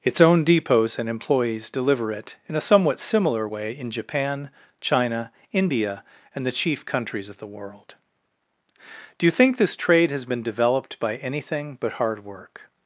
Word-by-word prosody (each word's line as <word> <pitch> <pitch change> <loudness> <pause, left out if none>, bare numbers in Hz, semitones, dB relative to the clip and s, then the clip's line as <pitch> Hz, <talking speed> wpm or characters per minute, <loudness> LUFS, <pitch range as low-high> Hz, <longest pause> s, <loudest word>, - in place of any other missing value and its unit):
Its - - +2
own 165 0 +8
depots 150 -9 +3
and 115 - -4
employees 115 -1 -1
deliver 130 -4 0
it 105 0 -10
in 155 - -7
a 155 - 0
somewhat 200 -3 +4
similar 160 - +1
way 105 +1 -7
in 125 -4 -8
Japan, 140 +4 -4 0.3
China, 115 -2 0 0.2
India, 120 - -1 0.3
and 135 -2 -6
the 130 - -1
chief 145 +3 0
countries 105 -4 -5
of 100 - -18
the 110 - -12
world. 100 0 -15 1.2
Do - - -2
you 170 - +7
think 255 +6 +5
this 205 -6 +2
trade 170 -2 +4
has 140 -3 -4
been 125 -2 -4
developed 120 +3 -1
by 110 -2 -2
anything 145 0 -6
but - - -3
hard 110 -2 -3
work? 100 -2 -17
125 Hz, 170 wpm, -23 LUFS, 110-150 Hz, 1.2 s, own